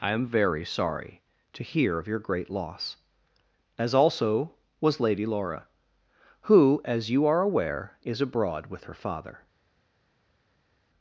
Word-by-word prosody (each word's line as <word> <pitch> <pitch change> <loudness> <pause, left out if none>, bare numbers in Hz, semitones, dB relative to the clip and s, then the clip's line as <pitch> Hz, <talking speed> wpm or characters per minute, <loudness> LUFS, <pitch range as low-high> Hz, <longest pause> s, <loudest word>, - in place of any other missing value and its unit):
I 100 +2 +1
am 120 +4 0
very 105 -10 +1
sorry - - -4 0.3
to - - -10
hear 85 - 0
of - - -11
your 110 +1 -2
great 90 -4 -4
loss, 95 -5 -6 0.8
as 115 +2 -2
also 135 -2 +3 0.3
was 155 -1 +2
Lady 105 -4 0
Laura, 100 -8 -4 0.8
who, 145 -9 +8
as 115 -2 -2
you 140 +4 +3
are 160 +4 +4
aware, 200 0 -2
is 120 +3 -5
abroad 115 -8 -2
with - - -13
her - - -14
father. - - -9
115 Hz, 135 wpm, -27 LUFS, 100-140 Hz, 0.8 s, who